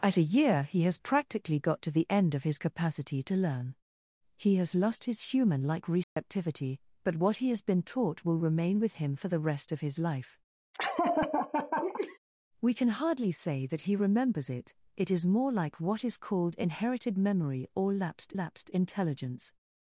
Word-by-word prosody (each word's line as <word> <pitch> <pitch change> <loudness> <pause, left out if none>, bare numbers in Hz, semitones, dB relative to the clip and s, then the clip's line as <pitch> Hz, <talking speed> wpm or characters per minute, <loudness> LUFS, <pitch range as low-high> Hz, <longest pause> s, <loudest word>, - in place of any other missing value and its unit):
At 195 -2 +4
a 170 - +7
year 215 - +5
he 160 +5 0
has 180 -2 +3
practically 230 - 0
got 155 +2 0
to 165 - -1
the 160 +1 +2
end 195 -6 +4
of 140 -2 -2
his 155 -2 +2
capacity 155 -4 -2
to 190 +8 -2
learn. 135 -9 -1 0.6
He 200 -2 +3
has 180 -4 +1
lost 205 +4 +2
his 240 -3 -1
human 215 - +2
like 160 +4 -2
receptivity, 160 -5 -3 0.2
but 185 -4 0
what 195 +6 +3
he 260 +3 0
has 230 -4 0
been 190 -3 +2
taught 230 - -2
will 165 -1 +2
remain 165 +4 +2
with 225 -2 +1
him 145 -3 -3
for 140 - -6
the 175 -3 0
rest 155 0 -1
of 155 - -4
his 150 0 -3
life. 160 -7 -4 2.2
We 245 +1 +3
can 245 +2 +2
hardly 255 - +1
say 140 -5 -1
that 155 +2 -4
he 200 +5 +1
remembers 205 - +2
it; 125 -1 -8 0.2
it 190 -1 0
is 180 -1 +2
more 245 +9 +3
like 170 -7 -2
what 210 +7 -1
is 230 -4 0
called 175 -4 -1
"inherited 230 +5 -1
memory" 170 -10 0
or 195 +1 +2
"lapsed 185 -5 -3
lapsed 185 -4 -6
intelligence." 165 -9 -2
180 Hz, 180 wpm, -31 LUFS, 155-205 Hz, 2.2 s, a